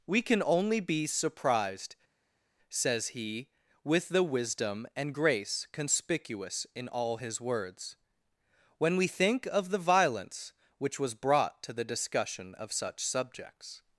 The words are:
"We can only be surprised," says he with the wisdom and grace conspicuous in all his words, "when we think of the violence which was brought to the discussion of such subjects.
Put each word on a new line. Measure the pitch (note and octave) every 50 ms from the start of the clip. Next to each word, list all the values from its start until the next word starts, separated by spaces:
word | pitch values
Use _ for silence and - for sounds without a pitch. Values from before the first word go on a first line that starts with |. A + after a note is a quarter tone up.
| _
"We | - F3+ A#3+ A3+
can | - A#3+ G#3
only | D#3+ C#3+ E3+ F3 G3 G#3+ A3 A3+
be | F#3 - D#3+ D#3 D3+
surprised," | D3 - - - D#3+ - - - C#3 B2 A2 G#2 F#2+ G2 F#2+ - - - _ _ _ _ _ _ _ _ _ _ _ _ _ _ _
says | - - - C#3 A#2+ A2+ G#2+ -
he | - B2 A2 A2 G#2+ A2+ C3+ _ _ _ _ _ _ _ _
with | C#3+ D#3+ F3 - -
the | E3+ F#3 F#3
wisdom | E3 C3+ B2 A#2+ A2+ - - A#2 G#2 G2+ G#2+ A#2 - _
and | C#3 C#3+ D3 C3+
grace | C#3+ D#3 D#3+ B2+ G#2 G2+ - - - - _
conspicuous | - D#3 D3 C#3+ - - - - E3+ D3+ _ - A#2 G2 F#2+ F2+ - - - - _
in | B2+ B2 B2
all | - B2 A#2+ A#2 A#2
his | A#2 B2 A2+ G#2+ -
words, | A#2+ B2 B2 A2 F#2+ F2+ F#2+ - - - - _ _ _ _ _ _ _ _ _ _ _ _ _ _ _ _
"when | _ D3+ E3 F3+
we | F#3 F#3+
think | E3+ - - F#3 G3+ A#3+ C4 -
of | F3+ - G3+ F#3 F#3
the | G3
violence | G3+ E3+ F3 F3+ F#3+ F#3 D3 A#2 G2+ F#2 - - - - - _ _ _ _ _
which | _ C#3 C3+ - -
was | C#3 B2+ A2+
brought | _ - C3+ C#3+ D3 A2+ D#2+ - _
to | - - B2
the | A#2 A#2
discussion | A2+ A#2+ - - - - B2 G#2+ - - - F#2 F#2 F#2
of | - A2+ G#2
such | - - A2+ F#2 - - -
subjects. | - - B2+ B2 A#2+ - - - - _ _ - - - - _ _ _